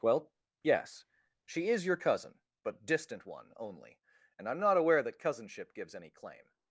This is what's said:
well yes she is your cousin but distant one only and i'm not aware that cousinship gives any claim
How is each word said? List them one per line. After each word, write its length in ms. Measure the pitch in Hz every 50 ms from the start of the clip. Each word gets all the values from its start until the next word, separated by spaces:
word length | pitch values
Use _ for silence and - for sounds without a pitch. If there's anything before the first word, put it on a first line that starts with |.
well 300 | - 113 123 156 156 _ _ _ _ _ _ _ -
yes 420 | 151 - 85 - - - - - _ _ _ _ _ _ _ _
she 240 | - - 165 175 214
is 160 | 240 214 175
your 120 | 185 180
cousin 420 | 175 - 160 113 92 - - - _ _ _ _ _ _
but 220 | 107 104 - 110
distant 400 | 104 160 156 - - 113 92 -
one 280 | 98 78 65 55 - -
only 420 | - 113 104 95 73 57 57 - _ _ _ _ _ _ _ _
and 100 | - 95
i'm 120 | 110 131 170
not 180 | 202 202 196
aware 260 | 180 160 165 160 151 117
that 160 | 117 - _
cousinship 540 | - 160 135 110 113 98 - - 92 _ _
gives 220 | 107 95 82 90
any 140 | 95 85 78
claim 420 | _ - - 92 - - _ _ _ _ _ _